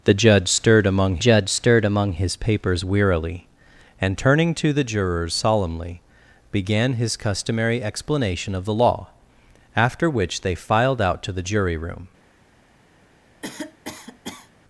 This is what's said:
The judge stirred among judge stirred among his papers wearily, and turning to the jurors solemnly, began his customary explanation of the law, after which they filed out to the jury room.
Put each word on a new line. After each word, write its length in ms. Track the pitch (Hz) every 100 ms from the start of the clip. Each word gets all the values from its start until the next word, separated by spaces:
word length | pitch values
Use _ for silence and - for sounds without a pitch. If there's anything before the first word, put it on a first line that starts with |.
The 100 | -
judge 340 | 101 110 101 90
stirred 380 | - - 110 98
among 300 | 98 95 87
judge 320 | 120 107 98
stirred 360 | - 123 117 104
among 280 | 101 101
his 240 | 82 92 -
papers 460 | - 107 95 87
wearily, 640 | 92 101 101 85 82 87 _ _ _ - - _
and 160 | 95 98
turning 380 | 135 147 170
to 180 | 156 156
the 100 | 143
jurors 520 | 127 107 95 85 85
solemnly, 680 | - 113 110 87 82 85 87 _ _ _ _ _
began 400 | 107 95 107 127
his 240 | 120 117 -
customary 680 | 110 95 - 113 113 120
explanation 720 | 107 - - 147 110 87 -
of 100 | 95
the 80 | 95
law, 360 | 107 117 90 95 _ _ _ _ _ _
after 340 | - 120 - 170
which 320 | 127 87 -
they 140 | 95
filed 460 | 85 - 110 131 127
out 200 | 92 80
to 100 | -
the 100 | 92
jury 320 | 90 107 92
room. 320 | 80 82 90 92 _ _ _ _ _ _ _ _ _ _ _ _ _ 302 - 311 _ - - - - - - - _